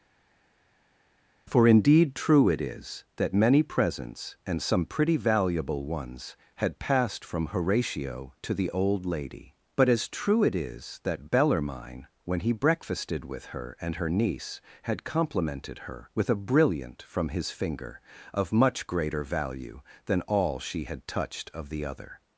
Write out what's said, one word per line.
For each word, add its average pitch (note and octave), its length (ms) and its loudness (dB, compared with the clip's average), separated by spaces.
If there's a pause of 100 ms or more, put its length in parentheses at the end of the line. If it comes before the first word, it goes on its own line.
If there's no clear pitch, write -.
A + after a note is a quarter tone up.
(1500)
(For A#2+ 180 6
indeed C3+ 480 8
true C#3+ 360 4
it D2 100 0
is, B1 460 -8 (100)
that F2+ 160 0
many A#2 300 6
presents, E2 720 -2 (100)
and E2+ 160 -2
some F#2 220 2
pretty D3+ 320 0
valuable F2 680 0
ones, C2+ 500 -8 (200)
had F2 220 -2
passed B2+ 460 -2
from E2 220 -2
Horatio D#2 960 -2
to - 100 -6
the F#2 200 0
old F#2+ 340 0
lady; D2+ 480 -6 (200)
but C3 140 6
as A#2 220 2
true A3 340 2
it A2+ 100 2
is, B1+ 500 -6
that D#2 260 -4
Bellarmine, C#2 760 0 (180)
when F2+ 140 0
he A2+ 120 0
breakfasted G#2+ 720 -2
with C2+ 220 -10
her B1 340 -8
and E2 160 -4
her E2+ 140 -2
niece, F2+ 500 -2 (220)
had A2 220 -4
complimented D#2+ 760 -2 (100)
her A#1 280 -14
with G#2 120 0
a A#2+ 60 2
brilliant G2+ 680 0
from E2 260 -2
his D#2 240 -4
finger, C#2 480 -6 (340)
of G2 160 -2
much A#2+ 380 2
greater D#2 340 0
value C2 600 -6 (240)
than F2+ 160 0
all F2 380 0
she D2+ 260 -6
had C#2 220 -8
touched - 480 -6
of D#2 140 -8
the D2 160 -6
other.) - 380 -10 (160)